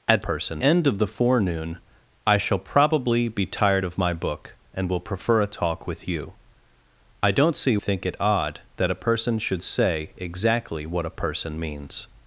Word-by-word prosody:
At - - +5
person 80 - -3
end 160 +2 +5
of 100 - +2
the 105 - +2
forenoon 90 -10 0 0.5
I 105 -1 +6
shall 100 -1 +1
probably 125 - +3
be 105 -4 -2
tired 95 +1 +2
of 90 0 -5
my 90 -2 +2
book 80 - -6 0.2
and 95 -1 -2
will 90 -1 -1
prefer 105 +4 +1
a 105 - +2
talk 85 -5 -3
with - - -7
you. - - -5 0.9
I 100 - +5
don't 145 +10 +3
see 125 -6 +2
think 100 -2 -2
it - - -3
odd - - +1 0.2
that 90 -1 +2
a 90 0 -4
person 115 0 +1
should 95 -5 -2
say 80 0 +2
exactly 90 -2 -1
what 85 0 -3
a 80 - -9
person 80 -1 -3
means." 75 -3 -4
95 Hz, 180 wpm, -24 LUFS, 85-115 Hz, 0.9 s, I